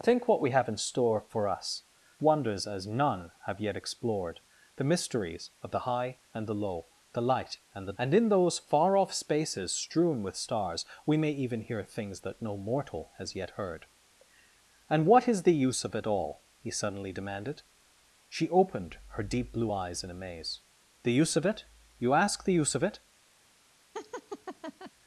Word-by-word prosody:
Think 245 +1 +4
what 215 - +5
we 140 -4 +2
have 130 -1 +4
in 110 -2 -4
store 115 -1 +2
for 105 0 -2
us! - - -3 0.4
wonders 140 -11 +3
as 100 -1 -6
none 110 - 0
have - - -5
yet 105 -2 -2
explored, 95 -4 -4 0.3
the - - -3
mysteries 130 - -1
of - - -12
the - - -1
high 125 0 -2
and 110 -1 -5
the 110 0 -3
low 95 -5 -4 0.3
the 120 - -2
light 120 -3 0
and 100 -1 -10
the 100 - -6
and 125 +5 0
in 225 +1 +6
those 180 -5 +5
far 170 +6 +4
off 190 -3 +3
spaces 155 0 -1
strewn 160 -8 +1
with 95 - -6
stars, - - -2 0.2
we 150 0 +4
may 155 -1 +2
even 125 -5 -3
hear 110 -2 -5
things 100 -5 -9
that 95 - -9
no 105 -3 -5
mortal 120 +8 -4
has - - -7
yet - - -6
heard" - - -8 1.0
"And 155 0 +4
what 245 +6 +9
is 215 -7 +3
the 180 - +8
use 130 -6 +2
of - - -5
it - - -3
all?" - - -2 0.2
he - - -9
suddenly 100 -2 -4
demanded. 100 - -7 0.7
She 160 - -2
opened 175 - +2
her 115 - -6
deep 120 +4 -3
blue 115 -2 -1
eyes 90 -3 -3
in 95 - -10
amaze. 85 -3 -8 0.4
"The 120 - +3
use 155 +6 +4
of 165 +2 +2
it? 210 +2 0 0.3
You 125 +3 +2
ask 205 +4 +4
the 190 - +4
use 150 -5 +4
of - - -1
it? 190 - -1
120 Hz, 180 wpm, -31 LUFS, 100-155 Hz, 1.0 s, what